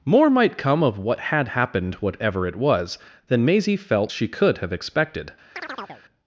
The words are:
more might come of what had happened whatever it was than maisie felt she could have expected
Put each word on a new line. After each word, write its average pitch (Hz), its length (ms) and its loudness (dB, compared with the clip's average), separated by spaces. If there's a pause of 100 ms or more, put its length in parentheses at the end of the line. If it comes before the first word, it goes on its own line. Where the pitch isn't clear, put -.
more 277 280 6
might 247 260 2
come 147 260 2
of 113 160 2
what 104 220 -2
had 143 300 -2
happened 92 460 -2
whatever 95 520 -2
it 85 80 -6
was 98 420 0 (300)
than 120 160 2
maisie 175 320 2
felt 104 380 -2
she - 180 -4
could 185 300 0
have 90 160 -6
expected 90 580 -6 (960)